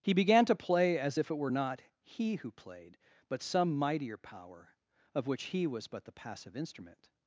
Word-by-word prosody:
He 195 - +2
began 215 +5 +7
to 230 - +4
play 175 -2 +3
as 140 +2 -2
if 155 - 0
it 160 - -3
were 140 -3 -2
not 130 -1 -2 0.2
he 220 -3 -3
who 130 - -10
played, 90 -2 -19 0.3
but 130 -2 -5
some 175 -4 +1
mightier 140 -6 -2
power, 90 -1 -19 0.4
of - - -2
which 135 -2 -3
he 185 -2 -1
was 115 -8 -5
but - - -12
the - - -18
passive - - -14
instrument. 100 - -11
145 Hz, 200 wpm, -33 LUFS, 120-180 Hz, 0.4 s, began